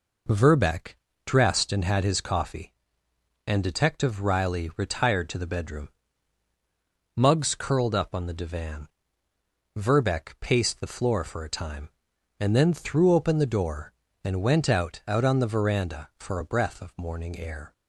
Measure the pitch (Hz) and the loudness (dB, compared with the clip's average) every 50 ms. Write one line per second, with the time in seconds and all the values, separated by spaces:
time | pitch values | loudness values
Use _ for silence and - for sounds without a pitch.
0 | _ _ _ _ _ - 110 101 117 147 165 139 98 80 78 87 _ - - _ | _ _ _ _ _ 0 2 6 6 6 6 6 4 0 0 -4 _ -14 -20 _
1 | _ _ _ _ _ - - 131 123 95 - - - - 101 101 90 92 101 98 | _ _ _ _ _ 2 4 4 4 6 4 0 -2 0 -2 -2 0 2 0 2
2 | 92 101 92 - - - 101 85 82 - - - - - _ _ _ _ _ _ | 2 0 0 -2 -2 -2 -2 -2 -2 -4 -8 -14 -14 -14 _ _ _ _ _ _
3 | _ _ _ _ _ _ _ _ _ - 104 98 92 95 - - 143 160 - - | _ _ _ _ _ _ _ _ _ 0 0 0 0 0 0 2 0 0 2 0
4 | - 131 107 98 98 101 92 92 92 92 90 87 85 82 - - 98 - - - | -2 -2 -2 -2 0 0 2 2 0 0 -2 -4 -6 -6 -4 -6 -6 -6 -2 0
5 | - 123 107 92 87 - - 92 87 85 90 87 80 76 78 76 73 - _ _ | 0 2 2 0 -2 -4 -6 -8 -6 -4 -4 -6 -6 -6 -10 -10 -12 -14 _ _
6 | _ _ _ _ _ _ _ _ _ _ _ _ _ _ _ _ _ _ _ _ | _ _ _ _ _ _ _ _ _ _ _ _ _ _ _ _ _ _ _ _
7 | _ _ _ 117 120 135 160 160 139 - - _ - - 139 131 123 113 104 101 | _ _ _ 4 4 4 4 4 0 -4 -4 _ -2 -2 0 0 2 0 0 -2
8 | 85 - - 92 87 87 85 85 87 80 87 85 82 80 78 76 76 - _ _ | -2 -2 -4 -6 -6 -6 -6 -8 -8 -6 -6 -6 -6 -6 -8 -10 -12 -16 _ _
9 | _ _ _ _ _ _ _ _ _ _ _ _ _ _ _ 104 98 117 139 147 | _ _ _ _ _ _ _ _ _ _ _ _ _ _ _ -4 0 2 2 4
10 | 120 101 85 78 _ - - _ - - 131 123 110 - - _ - - - - | 4 2 -2 -2 _ -12 -18 _ -2 0 2 2 2 0 -4 _ -12 -12 -6 -4
11 | 123 123 113 92 80 - - 82 80 78 - - 87 78 73 73 76 - _ _ | -2 0 0 0 -2 -6 -10 -12 -10 -8 -8 -8 -8 -8 -8 -10 -12 -16 _ _
12 | _ _ _ _ _ _ _ _ 104 101 107 123 151 175 175 - - - - 147 | _ _ _ _ _ _ _ _ 0 2 4 4 4 4 2 0 -6 -2 2 4
13 | 180 180 175 160 - 165 160 156 147 120 113 104 90 80 76 76 76 - _ _ | 4 6 4 4 2 2 0 2 0 0 0 -2 -2 -2 -6 -10 -12 -14 _ _
14 | _ _ _ _ - 98 95 92 95 120 147 160 - - 117 90 87 82 - - | _ _ _ _ -6 -4 -2 0 2 2 2 2 4 2 2 2 0 -4 -8 -14
15 | _ - 104 113 123 131 135 131 123 110 104 110 104 104 104 101 92 85 78 73 | _ -2 0 2 2 2 2 2 0 0 0 0 2 2 2 0 -2 -4 -6 -10
16 | 76 _ _ _ - - 98 87 80 - - 117 113 - - - - 90 _ - | -14 _ _ _ -10 -6 -6 -6 -4 -2 -2 -2 -2 -2 -4 -12 -16 -14 _ -8
17 | 90 85 82 82 82 87 87 90 82 82 78 73 76 - _ _ _ | -8 -6 -6 -6 -8 -8 -8 -8 -8 -10 -10 -10 -12 -16 _ _ _